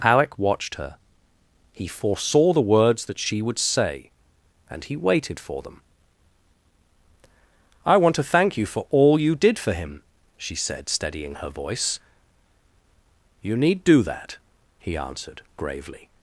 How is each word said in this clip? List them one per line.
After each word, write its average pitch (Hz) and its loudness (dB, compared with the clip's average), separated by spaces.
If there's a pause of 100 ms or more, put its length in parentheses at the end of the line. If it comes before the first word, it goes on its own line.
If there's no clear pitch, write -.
Alec 127 4
watched - -2
her. 67 -10 (760)
He 95 -8
foresaw 147 2
the 160 2
words 110 4
that - -10
she 107 -4
would 113 -4
say, 78 -4 (580)
and - -12
he 139 -8
waited 160 -2
for 67 -10
them. - -20 (2000)
'I 185 4
want 170 4
to - -2
thank 180 2
you 110 0
for 104 -8
all 147 6
you 156 2
did 208 4
for - -4
him,' 78 -8 (360)
she - -10
said, 73 -8
steadying 76 -6
her 78 -10
voice. 71 -6 (1400)
'You 107 -4
need 175 0
do 151 8
that,' - -8 (420)
he 82 -6
answered, 67 -12 (140)
gravely. 71 -10 (140)